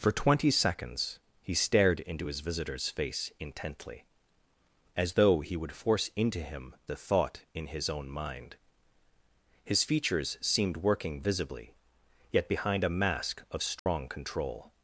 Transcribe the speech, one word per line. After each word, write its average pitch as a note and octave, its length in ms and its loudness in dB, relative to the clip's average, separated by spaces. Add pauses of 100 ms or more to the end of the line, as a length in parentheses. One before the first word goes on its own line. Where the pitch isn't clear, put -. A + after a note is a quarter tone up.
For G#2+ 100 6
twenty D3 380 4
seconds - 680 0 (240)
he F#2 100 -4
stared F#2+ 460 6
into D2+ 260 -6
his C#2+ 140 -4
visitor's D2+ 500 -4
face - 500 -6
intently, - 680 -10 (880)
as F2+ 160 0
though G2 280 8
he E2+ 140 -6
would D#2+ 180 -6
force - 420 0
into G#2+ 240 0
him C#2 360 -10 (120)
the D2 80 -4
thought - 460 0 (120)
in D#2+ 140 -8
his C#2+ 200 -6
own D2 220 -6
mind. C2+ 460 -8 (1080)
His - 200 0
features F#2+ 580 0
seemed F#2 360 0
working E2 440 0
visibly, D2+ 540 -4 (580)
yet - 160 2
behind G2 380 0
a E2+ 100 0
mask F#2 560 0
of - 100 -4
strong D#2 460 -4
control. C2+ 640 -6 (120)